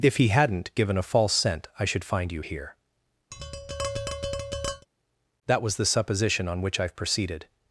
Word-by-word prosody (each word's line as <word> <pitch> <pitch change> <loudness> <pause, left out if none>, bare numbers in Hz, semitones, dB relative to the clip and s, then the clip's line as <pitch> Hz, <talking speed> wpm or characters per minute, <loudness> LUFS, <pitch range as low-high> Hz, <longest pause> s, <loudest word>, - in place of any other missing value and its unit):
If 140 -3 +5
he 130 -5 +6
hadn't 100 -7 +3
given 100 -4 +1
a 90 - +1
false 110 -2 +3
scent - - +2
I - - -1
should - - 0
find 90 -2 -2
you 80 -2 -7
here: 75 - -10 2.7
that - - +3
was 105 -4 -1
the 110 - 0
supposition 105 -1 +2
on 85 +1 -4
which 95 0 -1
I've 90 -4 -3
proceeded." 85 -1 -2
95 Hz, 155 wpm, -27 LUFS, 90-110 Hz, 2.7 s, he